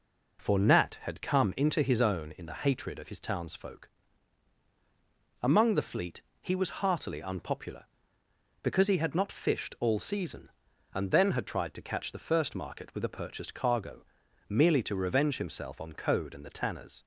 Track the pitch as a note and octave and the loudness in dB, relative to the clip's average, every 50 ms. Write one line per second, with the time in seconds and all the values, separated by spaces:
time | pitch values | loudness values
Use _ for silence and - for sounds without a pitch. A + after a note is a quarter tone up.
0 | _ _ _ _ _ _ _ - - - G#2 F#2+ G2 A2+ D#3 E3+ G2+ - - - | _ _ _ _ _ _ _ -6 0 2 4 4 6 6 6 4 4 0 -6 -8
1 | - - E2 - - - D3 C#3 B2 F#2+ F#2 - C#3+ D3+ - - C3 A#2 B2+ A2 | -8 -8 -8 -6 -4 0 2 2 2 2 2 2 0 2 2 2 2 2 4 4
2 | A#2+ G#2+ G2 E2+ D2+ D#2 D#2 - E2+ D#2+ D#2 - - C#3+ C3 - - F2 D2+ D2+ | 4 4 4 0 -2 -6 -8 -10 -10 -10 -8 0 2 2 2 2 -4 -8 -6 -8
3 | D2+ - - - - - G#2 F2+ E2+ E2 - - - C2 - - - _ _ _ | -8 -10 -8 -8 -4 -2 -2 -2 -2 -6 -10 -10 -10 -12 -12 -12 -18 _ _ _
4 | _ _ _ _ _ _ _ _ _ _ _ _ _ _ _ _ _ _ _ _ | _ _ _ _ _ _ _ _ _ _ _ _ _ _ _ _ _ _ _ _
5 | _ _ _ _ _ _ _ _ - B2 D3+ G3+ A#3 A#3 G#3 D3+ - - - A2+ | _ _ _ _ _ _ _ _ 2 4 6 6 6 6 4 2 0 -2 -4 -4
6 | F2+ F2 - - _ _ _ _ _ - F#3 F3+ F#3 - - - - F#3+ F3+ E3+ | -4 -4 -6 -12 _ _ _ _ _ -2 0 0 0 -4 -2 -2 2 2 2 0
7 | - - D#2+ D2+ F2 F#2 F#2+ F#2 - - C#3 - - F2 D2 - - _ _ _ | 0 -4 -6 -4 -4 -4 -4 -4 -2 -4 -4 -4 -4 -10 -10 -12 -16 _ _ _
8 | _ _ _ _ _ _ _ _ _ _ _ _ - C3+ - F#3 G3 G3+ G3 D3+ | _ _ _ _ _ _ _ _ _ _ _ _ -4 0 2 4 4 4 4 2
9 | D#3+ D3 C3+ E3+ G3+ - - - - D#3+ - - - - - _ B2 A#2 A2 G2+ | 2 0 0 0 -2 -2 -6 -4 0 0 0 0 -4 -10 -6 _ 0 2 2 0
10 | - - G#3 G#3 F#3 - - C2+ - - _ _ _ _ _ _ _ _ - G2 | 0 -4 -4 -2 -4 -4 -6 -10 -14 -18 _ _ _ _ _ _ _ _ -4 -2
11 | G2 F#2+ A#2+ E3+ G3 G3+ C#3+ B2+ G#2 - - G2 F2 E2 _ - - - A2 - | 0 4 4 4 6 4 2 0 -2 -2 -2 -2 -2 -2 _ -10 -6 -4 -4 -4
12 | - - - - - - D#3+ E3 D3 - - F#2+ D#2+ - - - F2+ - _ G#2+ | -4 -6 -10 -10 -2 0 2 2 2 0 -4 -4 -6 -6 -8 -12 -14 -10 _ -4
13 | G2+ A2 - - F2+ E2 - - D#2+ - - - - B2 A#2+ A#2 - D2+ B1 - | -4 -4 -4 -6 -8 -8 -6 -8 -10 -10 -6 0 0 2 2 2 -2 -6 -14 -14
14 | - _ _ _ _ _ _ _ _ _ G2+ A2+ D#3 F3 D#3+ C3 G#2+ - G#2 F#2+ | -20 _ _ _ _ _ _ _ _ _ 2 4 4 6 4 2 2 0 -2 0
15 | F#2 F#2 F#2 C3+ D3+ D3+ C#3 - F#2+ F2 - - D#2+ C2+ - - E2 - - - | 0 2 2 2 2 2 0 -2 -4 -6 -4 -8 -8 -8 -8 -10 -10 -10 -10 -4
16 | - - C3+ F#2+ D#2+ C#2+ D2 C#2+ C#2+ - - - - A2+ F2+ D2+ B1 - - - | 0 0 0 0 0 -4 -10 -12 -12 -12 -6 -4 -4 -4 -4 -6 -10 -12 -16 -16
17 | _ | _